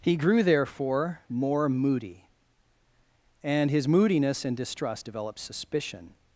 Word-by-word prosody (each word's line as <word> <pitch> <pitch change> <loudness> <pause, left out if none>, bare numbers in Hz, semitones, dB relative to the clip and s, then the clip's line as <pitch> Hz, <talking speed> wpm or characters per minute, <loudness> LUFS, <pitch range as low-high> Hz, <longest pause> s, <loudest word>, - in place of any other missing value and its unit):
He 170 - +3
grew 190 +9 +4
therefore 145 - +1
more 140 +4 0
moody, 125 -9 -2 1.1
and 145 0 +1
his 145 -1 +1
moodiness 155 - +3
and 125 -3 -2
distrust 120 -3 -6
developed 110 -1 -9
suspicion. 145 - -7
140 Hz, 115 wpm, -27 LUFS, 125-150 Hz, 1.1 s, grew